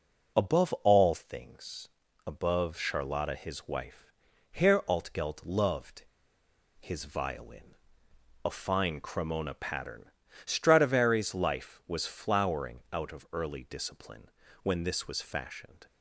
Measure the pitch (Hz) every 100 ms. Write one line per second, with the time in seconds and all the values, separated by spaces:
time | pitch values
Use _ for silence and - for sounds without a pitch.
0 | _ _ _ - 101 165 180 - 104 101
1 | 92 80 - 67 60 60 - - - _
2 | _ _ - 76 87 87 85 80 - 78
3 | 69 71 73 69 82 69 - 67 - -
4 | - _ _ _ _ - 180 196 - 87
5 | - - 78 - - 95 98 73 - -
6 | - _ _ _ _ _ _ _ - 80
7 | 71 - 67 60 58 55 - - _ _
8 | _ - _ - - - - 95 90 76
9 | - - 80 80 76 69 - 69 65 57
10 | - _ _ - - - - 160 135 127
11 | 120 113 101 92 85 67 - - - 85
12 | - - - 101 98 78 65 60 - 85
13 | 76 80 - 82 80 69 64 67 - -
14 | - 55 55 _ - - 95 87 87 -
15 | - 69 - 76 64 - - - - _